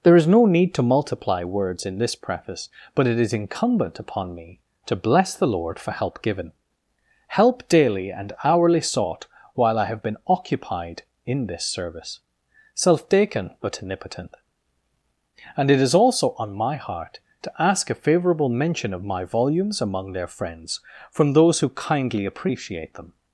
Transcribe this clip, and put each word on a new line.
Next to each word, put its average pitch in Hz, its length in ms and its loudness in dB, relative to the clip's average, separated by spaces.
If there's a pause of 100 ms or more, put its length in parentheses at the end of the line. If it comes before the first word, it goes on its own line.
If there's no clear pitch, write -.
There 170 120 10
is 160 120 6
no 220 180 6
need 180 300 4
to 147 60 0
multiply 120 600 0
words 92 420 -4
in 95 120 -6
this 117 180 -2
preface, - 540 -10 (260)
but 135 120 4
it 117 120 0
is 113 140 2
incumbent 120 680 -2
upon 90 340 -8
me 85 260 -18 (280)
to 123 80 -2
bless 131 400 2
the 175 120 0
Lord 82 320 -4
for - 120 -8
help - 300 -6
given, 92 320 -6 (760)
help 240 400 2
daily 104 440 2
and 98 220 -10 (100)
hourly 170 380 4
sought 92 440 -4 (280)
while 113 240 2
I 104 80 0
have 107 160 -8
been 107 240 -6
occupied - 760 -4 (220)
in 123 220 -4
this 87 180 -8
service; 82 540 -10 (540)
self - 360 2
taken 196 500 2
but - 220 -8
omnipotent - 500 -10 (1200)
and 139 140 0
it 135 120 6
is 127 120 2
also 208 440 2
on 107 160 -8
my 117 220 -2
heart 85 440 -12 (220)
to - 180 -12
ask 185 300 0
a - 40 -2
favourable 160 560 2
mention 120 440 -2
of 90 100 -8
my 92 200 -4
volumes 156 580 0
among 95 300 -4
their 90 160 -6
friends 82 520 -10 (320)
from 147 220 2
those 160 260 6
who 135 100 2
kindly 123 560 -2
appreciate - 680 -6
them. - 200 -18 (200)